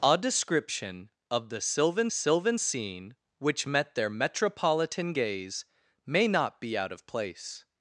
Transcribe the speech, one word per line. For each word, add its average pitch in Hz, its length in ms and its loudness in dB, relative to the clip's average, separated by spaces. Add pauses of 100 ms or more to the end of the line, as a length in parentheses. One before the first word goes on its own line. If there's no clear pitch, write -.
A 147 140 8
description 143 920 -2 (180)
of 117 200 0
the 110 120 -6
sylvan 175 480 2
sylvan 175 480 2
scene 101 600 -4 (220)
which 147 280 0
met 143 300 0
their 110 120 2
metropolitan 160 1040 0
gaze 101 540 -2 (420)
may 190 220 2
not 160 320 0
be 110 180 -2
out 95 140 -2
of 87 120 -12
place. - 600 -6 (160)